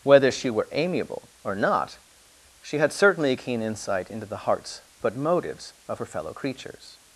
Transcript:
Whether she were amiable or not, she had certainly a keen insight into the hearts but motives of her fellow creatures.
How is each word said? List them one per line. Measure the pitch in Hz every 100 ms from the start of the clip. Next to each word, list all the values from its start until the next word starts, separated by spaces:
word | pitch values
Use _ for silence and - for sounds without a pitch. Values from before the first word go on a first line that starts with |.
Whether | 135 139 131
she | - 131
were | 107 -
amiable | 139 175 151 90 - - -
or | 107
not, | 98 156 139 67 - - - - - - -
she | - 147
had | 151
certainly | - 202 165 143
a |
keen | 127 - 120
insight | 110 107 - 95 92
into | 107
the | 104 98
hearts | - 101 - - - -
but | -
motives | 117 151 175 80 - - - -
of | 107
her | 117
fellow | 85 78
creatures. | - 143 120 - - - - -